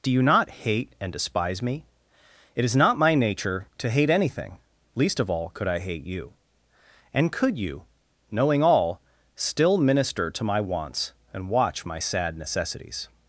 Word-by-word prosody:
Do 135 - -2
you 130 0 +4
not 145 +4 +6
hate 115 +1 -3
and 95 -3 -7
despise 90 +1 -2
me?' 130 +5 -4 0.7
'It 120 - +1
is 125 - +1
not 145 - +6
my 160 0 +5
nature 100 -7 0
to 125 - -3
hate 145 +4 +3
anything; 175 -3 0 0.4
least - - +1
of - - 0
all 85 -1 -3
could 105 - -7
I 90 -1 0
hate 85 -5 -7
you.' 90 0 -9 0.8
'And 160 +6 +2
could 260 +10 0
you, 95 - -6 0.5
knowing 140 +6 +3
all, 90 - +4 0.4
still 175 +6 +3
minister 135 -4 +2
to 125 - -5
my 105 -1 0
wants 90 -9 -3 0.2
and 95 0 -8
watch 125 +4 +1
my 80 -2 -8
sad 85 -2 -2
necessities? 80 -1 -5
110 Hz, 165 wpm, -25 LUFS, 90-140 Hz, 0.8 s, not